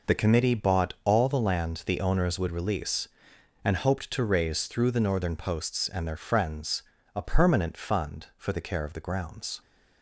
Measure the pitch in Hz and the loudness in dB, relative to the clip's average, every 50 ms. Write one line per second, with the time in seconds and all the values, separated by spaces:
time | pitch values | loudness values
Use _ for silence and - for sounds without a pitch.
0 | _ - 95 - - 107 113 120 123 127 120 107 - 98 95 92 90 87 - _ | _ 0 0 4 4 6 6 6 4 2 0 2 2 2 4 4 2 0 -4 _
1 | _ 101 104 113 123 135 139 131 113 101 92 85 85 82 82 - - - 92 - | _ 4 4 4 4 2 0 0 0 0 0 0 -2 -2 -4 -6 -2 -2 -2 0
2 | 95 92 95 95 90 87 85 - 92 90 85 85 87 104 104 95 - - - - | 0 0 2 2 0 0 0 -2 -4 -2 -2 -2 -2 -2 -2 -4 -4 -6 -6 -6
3 | - - _ _ _ - - _ _ _ _ _ - - - - - 135 139 - | -8 -10 _ _ _ -20 -20 _ _ _ _ _ -2 0 0 2 2 0 0 0
4 | - - - - 120 104 98 87 82 80 78 - - - - 120 120 127 120 120 | -4 -8 -4 -4 0 2 2 2 2 0 -2 -4 -6 -6 -2 0 0 2 2 2
5 | 110 101 95 95 87 85 82 - - 95 85 80 - - - - - - - 92 | 0 2 0 0 -2 -2 -4 -4 -4 -4 -4 -4 -4 -8 -6 -6 -6 -6 -4 -6
6 | 82 82 80 - - - 117 110 92 80 78 62 - - - - - _ _ _ | -4 -4 -6 -8 -4 0 0 0 2 0 -4 -8 -6 -8 -8 -8 -8 _ _ _
7 | _ _ _ 104 - - - - 170 180 156 104 85 78 - - - - 110 90 | _ _ _ -8 -4 4 6 6 8 8 6 4 2 -2 -4 -10 -4 -2 -2 -2
8 | 80 73 80 80 - - _ _ - - - 85 - - 95 80 76 76 - 82 | -2 -4 -10 -12 -14 -18 _ _ -6 -4 -4 -4 -6 -4 -6 -6 -6 -6 -8 -10
9 | - - 90 95 87 - - - - - - - _ _ _ _ _ _ _ _ | -6 -6 -6 -6 -6 -8 -12 -12 -12 -12 -12 -12 _ _ _ _ _ _ _ _